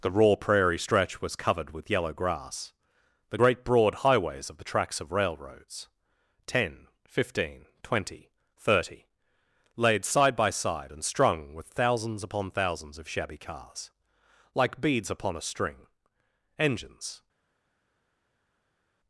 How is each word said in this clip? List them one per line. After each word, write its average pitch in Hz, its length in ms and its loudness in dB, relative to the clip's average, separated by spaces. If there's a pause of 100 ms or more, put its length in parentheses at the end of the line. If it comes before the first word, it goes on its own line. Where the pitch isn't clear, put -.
The 92 100 -2
raw 104 240 6
prairie 92 440 2
stretch - 420 0
was 85 140 -6
covered 82 360 -2
with 78 180 -12
yellow 90 220 0
grass; 85 640 -6 (560)
the 110 80 -6
great 123 300 4
broad 117 420 4
highways 85 420 2
of 78 80 -16
the - 60 -20
tracks - 380 -2
of 82 120 -10
railroads, 78 760 -4 (580)
ten, 82 420 -2 (180)
fifteen, 82 580 -2 (180)
twenty, - 460 -4 (300)
thirty, 87 480 0 (680)
laid 110 300 2
side 139 320 4
by 107 140 2
side 76 420 -6
and 76 140 -12
strung 80 500 0
with 80 120 -14
thousands 113 580 -2
upon 98 260 -4
thousands 80 480 -4
of 78 80 -14
shabby 80 300 -6
cars, - 560 -14 (600)
like 127 280 0
beads 123 300 0
upon 92 260 -4
a 78 40 -8
string. 73 460 -6 (720)
Engines - 640 -4 (1900)